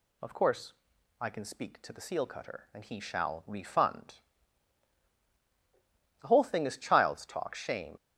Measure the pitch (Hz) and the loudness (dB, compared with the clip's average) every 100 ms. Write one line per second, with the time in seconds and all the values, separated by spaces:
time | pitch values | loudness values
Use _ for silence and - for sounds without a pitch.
0 | _ _ - - 175 120 - _ _ _ | _ _ -14 2 2 2 -8 _ _ _
1 | _ _ 113 107 101 - 107 - - 110 | _ _ -8 -8 -12 -10 -12 -12 -18 -16
2 | - 170 123 - - - - 107 104 107 | -6 -4 -4 -8 -12 -16 -14 -18 -12 -10
3 | - 92 78 80 - 104 - - 147 - | -6 -2 -2 -4 -8 -10 -2 2 2 0
4 | - - _ _ _ _ _ _ _ _ | -18 -20 _ _ _ _ _ _ _ _
5 | _ _ _ _ _ _ _ _ _ _ | _ _ _ _ _ _ _ _ _ _
6 | _ _ 135 262 254 175 139 - - 160 | _ _ 6 6 6 0 0 -4 4 6
7 | 85 73 - - - - - 113 78 82 | 6 2 -6 -6 -6 -6 -4 -4 -6 -14
8 | _ | _